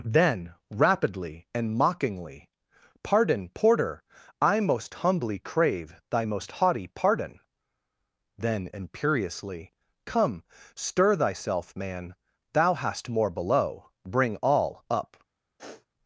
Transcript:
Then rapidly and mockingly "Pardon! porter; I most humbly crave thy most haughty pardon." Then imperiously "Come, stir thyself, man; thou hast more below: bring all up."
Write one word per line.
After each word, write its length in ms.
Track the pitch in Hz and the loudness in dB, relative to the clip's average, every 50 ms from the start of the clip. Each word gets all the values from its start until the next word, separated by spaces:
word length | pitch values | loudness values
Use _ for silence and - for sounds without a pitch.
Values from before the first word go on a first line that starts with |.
| - | -4
Then 520 | 117 110 151 180 160 120 92 87 85 87 _ _ _ | 4 4 6 6 4 2 -2 -6 -12 -14 _ _ _
rapidly 720 | 104 104 143 175 196 185 - 117 87 95 90 80 78 82 _ _ - | 2 4 4 4 4 2 0 -4 -2 -6 -8 -8 -10 -14 _ _ -4
and 220 | 120 117 110 110 | -4 -2 -2 2
mockingly 760 | 117 143 165 175 180 143 117 98 90 85 73 69 71 - _ _ _ _ _ _ _ _ _ _ _ - | 2 2 2 2 0 -4 -4 -4 -6 -10 -12 -14 -18 -20 _ _ _ _ _ _ _ _ _ _ _ -2
"Pardon! 460 | - 196 214 233 170 135 101 92 87 | 2 4 4 4 4 2 0 -2 -8
porter; 520 | _ - - 220 233 170 123 85 71 - _ _ _ - - - _ _ | _ 2 4 4 4 4 2 -2 -4 -10 _ _ _ -20 -20 -20 _ _
I 180 | 151 160 196 220 | 2 2 2 2
most 360 | 208 170 131 113 - - - | 2 0 0 0 -2 -12 -10
humbly 420 | - - 180 190 170 127 110 101 | 0 0 2 2 2 0 -2 -4
crave 560 | 95 _ - - 160 165 147 104 90 82 80 82 - _ _ | -6 _ -4 0 2 2 2 2 -2 -6 -10 -14 -20 _ _
thy 160 | - 117 113 | -2 -2 0
most 280 | 107 107 98 - - | -2 -4 -4 -6 -10
haughty 360 | - - 190 180 160 117 92 | -2 2 2 2 2 0 -6
pardon." 540 | 85 _ - - 190 220 156 95 69 - - _ _ _ _ _ _ _ _ _ _ _ _ _ _ _ _ _ _ _ | -10 _ 0 2 2 2 2 -2 -8 -10 -18 _ _ _ _ _ _ _ _ _ _ _ _ _ _ _ _ _ _ _
Then 320 | - 98 113 110 101 92 - - | -4 -2 -2 -2 -2 -4 -8 -8
imperiously 1000 | 101 95 85 - - - 147 156 123 98 87 - - - 98 92 85 80 - _ _ _ _ _ _ _ | -10 -12 -12 -8 -4 -2 0 0 0 -2 -4 -6 -10 -10 -10 -10 -12 -14 -16 _ _ _ _ _ _ _
"Come, 400 | - - 233 214 147 98 82 _ _ _ - - - _ | -4 0 2 2 2 0 -6 _ _ _ -20 -20 -20 _
stir 440 | - - - - 180 185 208 208 | -10 -10 -4 0 2 2 2 4
thyself, 580 | 165 135 104 92 - - 110 95 87 87 - - | 2 0 0 -2 -4 -4 -2 -2 -2 -4 -6 -10
man; 400 | 95 98 95 92 90 90 87 90 _ _ _ _ _ _ _ - | -8 -8 -6 -6 -8 -10 -12 -14 _ _ _ _ _ _ _ 0
thou 220 | 147 165 180 175 | 2 2 2 2
hast 340 | - 139 107 95 - - - | 0 -2 -4 -4 -6 -8 -2
more 200 | 117 110 110 98 | 0 0 0 0
below: 600 | 82 95 87 92 127 139 101 76 - 92 - _ _ _ _ | 0 -4 -2 2 2 2 2 -2 -6 -10 -18 _ _ _ _
bring 320 | 95 98 127 131 117 104 | -2 0 0 0 0 -2
all 480 | - - 131 143 123 90 73 - - _ _ | -2 0 2 2 2 2 0 -4 -10 _ _
up." 280 | - - - _ - _ _ _ _ _ _ _ _ _ - - - - _ _ _ _ _ | -4 -4 -4 _ -16 _ _ _ _ _ _ _ _ _ -18 -18 -18 -20 _ _ _ _ _